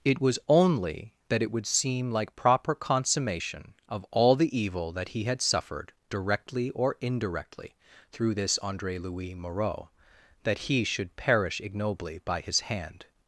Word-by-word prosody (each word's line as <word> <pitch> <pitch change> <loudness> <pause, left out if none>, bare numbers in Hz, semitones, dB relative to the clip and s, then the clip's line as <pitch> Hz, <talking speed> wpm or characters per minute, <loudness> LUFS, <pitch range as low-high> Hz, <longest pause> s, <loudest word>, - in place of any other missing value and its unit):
It 135 -2 +3
was 130 -1 +3
only 150 - +4 0.2
that 115 0 +2
it 110 - -3
would 115 -3 -4
seem 125 -1 +2
like 110 -2 -2
proper 125 +5 +4
consummation 130 - -1
of - - -8
all 120 +3 +7
the 160 -2 +2
evil 90 -7 -3
that 90 0 -5
he 110 -3 -5
had 125 +1 -2
suffered - - 0 0.2
directly 105 +6 -2
or 130 +3 0
indirectly 110 - -5 0.4
through 115 -2 0
this 100 -2 +2
Andre 95 -2 -5
Louis 90 0 -8
Moreau 90 +4 -5 0.6
that - - +1
he 130 -5 +1
should 95 -3 -3
perish - - +2
ignobly 105 -1 -5
by - - -3
his - - +2
hand. - - -8
110 Hz, 155 wpm, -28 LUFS, 95-130 Hz, 0.6 s, all